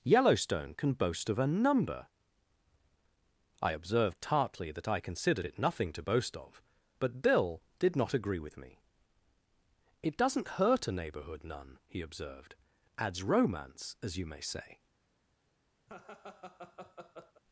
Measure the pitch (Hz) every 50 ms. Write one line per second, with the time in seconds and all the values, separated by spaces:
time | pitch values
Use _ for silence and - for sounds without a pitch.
0 | _ 123 190 247 269 226 135 98 - - 98 80 71 69 69 - - 143 131 -
1 | 104 87 82 - - - 104 104 131 143 156 196 240 277 294 254 175 92 71 64
2 | - _ _ _ _ _ _ _ _ _ _ _ _ _ _ _ _ _ _ _
3 | _ _ _ _ _ _ _ _ _ _ _ _ - 87 80 76 80 87 110 117
4 | 113 95 85 _ - - 156 147 131 - - - 90 78 76 85 - 110 107 101
5 | - - 87 - - 180 151 104 85 82 - - 117 170 - - 107 85 76 -
6 | 76 - 107 123 - - - - 67 - - - _ _ _ _ _ _ _ _
7 | 135 123 117 127 - 247 277 185 101 87 82 - _ _ _ _ - 185 175 139
8 | 117 - - 127 98 101 95 85 76 76 - 71 65 64 - _ _ _ _ _
9 | _ _ _ _ _ _ _ _ _ _ _ _ _ _ _ _ _ _ _ _
10 | - 160 143 - 240 269 - 262 185 - - - 185 226 262 247 - - 95 90
11 | 82 78 76 76 71 78 80 73 - 80 78 71 69 67 65 - _ _ - 95
12 | 82 78 - - 82 69 67 67 69 - - _ _ _ _ _ _ _ _ -
13 | 110 104 87 90 95 107 180 233 254 139 92 76 69 65 - - - - - _
14 | - 104 80 92 90 78 76 73 - - - - - - - _ _ _ _ _
15 | _ _ _ _ _ _ _ _ _ _ _ _ _ _ _ _ _ _ 214 175
16 | - - 202 - _ 214 180 - - 180 - _ 180 - _ - 180 - _ -
17 | 170 - _ 160 156 _ _ - _ _